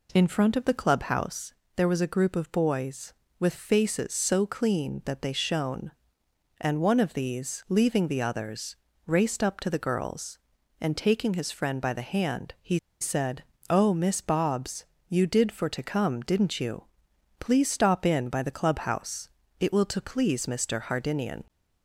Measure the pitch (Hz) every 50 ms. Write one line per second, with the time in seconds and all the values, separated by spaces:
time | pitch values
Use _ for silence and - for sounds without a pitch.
0 | _ _ - 185 180 170 - - 208 220 220 262 240 - 254 - - - 143 135
1 | - - 127 - - - - - - - _ _ _ _ _ - 180 175 180 170
2 | 175 160 - 190 190 185 - 175 160 - - 175 165 156 143 131 131 135 135 -
3 | - - _ _ _ _ _ _ 175 180 175 - - - 208 214 220 208 - -
4 | - - - - - - 180 190 208 202 - - 247 220 202 165 143 135 135 139
5 | - - 135 135 - 135 143 - - - 175 160 143 131 131 - 147 151 _ _
6 | _ _ _ _ _ _ _ _ _ _ _ _ - 156 147 151 160 196 233 254
7 | 220 156 - 143 131 127 123 123 135 - - - - _ 185 208 233 240 233 208
8 | 180 156 147 131 120 117 117 113 107 107 110 - - - - _ _ _ _ _
9 | _ - 160 175 220 220 - - 220 196 185 - - 185 160 151 - 131 123 107
10 | - - - - - - - _ _ _ _ _ _ _ _ _ - 160 151 -
11 | - 208 220 220 - 226 185 175 147 - - - 151 139 135 131 127 127 120 120
12 | 123 - - 196 190 151 127 127 - - - _ _ - 180 165 _ _ _ _
13 | - - - 151 135 127 131 139 - _ _ _ _ - 170 185 214 214 185 165
14 | 170 190 190 - - - 156 156 165 151 135 127 131 - - - - _ _ _
15 | _ _ 170 180 185 170 - 220 233 208 - - 175 156 - - - - - 202
16 | 208 170 127 117 120 - 175 196 202 165 - - 131 117 107 - - _ _ _
17 | _ _ _ _ _ _ _ _ - - 247 269 277 - - - 220 196 185 -
18 | - 175 165 139 123 123 131 131 131 143 - - - 160 147 - - 117 113 -
19 | - - - - - _ _ _ _ _ _ _ - - - 202 196 - - 190
20 | - - - 262 262 196 131 120 - - 123 120 - - 117 113 - - 127 127
21 | 127 147 151 147 127 98 69 55 - _ _ _ _ _ _ _